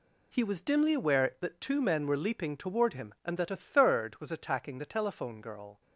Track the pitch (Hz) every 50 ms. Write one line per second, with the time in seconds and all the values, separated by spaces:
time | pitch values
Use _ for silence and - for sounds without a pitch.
0 | _ _ _ _ _ _ - 254 233 196 202 170 - - 285 294 302 311 311 277
1 | 170 151 139 135 131 131 - _ - 175 - _ - - 277 294 262 202 160 151
2 | 147 143 143 139 160 220 226 - 180 151 147 - - 190 185 233 240 233 - 127
3 | 113 104 - _ _ 175 175 165 175 - 196 - - - - 294 269 190 139 117
4 | 110 113 - - 151 135 170 - - - 143 123 - 143 127 127 147 _ - 220
5 | 214 208 - - 143 120 113 107 107 113 107 104 101 101 104 _ _ _ _